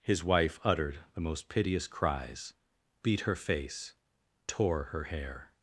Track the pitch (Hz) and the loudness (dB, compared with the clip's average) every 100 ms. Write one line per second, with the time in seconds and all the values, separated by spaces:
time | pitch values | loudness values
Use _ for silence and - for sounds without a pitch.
0 | - 92 87 90 82 - 110 85 73 73 | 2 2 6 6 4 2 2 4 2 -4
1 | - - 82 78 - 110 95 92 - - | -12 -4 -2 -4 -2 0 2 0 -2 0
2 | 85 71 62 58 - _ _ _ _ _ | 0 0 -6 -12 -14 _ _ _ _ _
3 | 110 101 - 90 - 78 67 - - _ | 0 0 0 -4 -2 -2 -2 -10 -12 _
4 | _ _ _ _ - - 98 78 69 80 | _ _ _ _ -8 0 2 2 -2 -6
5 | 73 78 69 - - _ | -6 -6 -6 -10 -16 _